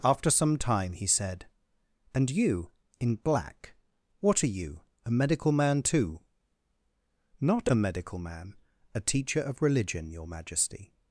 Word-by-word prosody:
After 135 +5 +3
some 155 +1 +5
time 100 -9 -1
he 100 +3 -9
said, 95 -1 +2 0.7
'And 130 0 +2
you, 130 - 0 0.3
in 120 -2 0
black, 145 +7 -3 0.5
what 205 -3 +4
are - - +3
you? 90 - -8 0.2
a 120 - -7
medical 145 +5 +2
man 145 -1 +3
too?' 115 - +1 1.2
'Not 195 - +2
a - - +5
medical 90 -5 -2
man, 85 +3 -12 0.4
a 115 - -3
teacher 135 +8 0
of 140 -2 -7
religion, 100 - 0
your 80 0 -13
Majesty.' 80 -1 -2
120 Hz, 140 wpm, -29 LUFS, 90-145 Hz, 1.2 s, some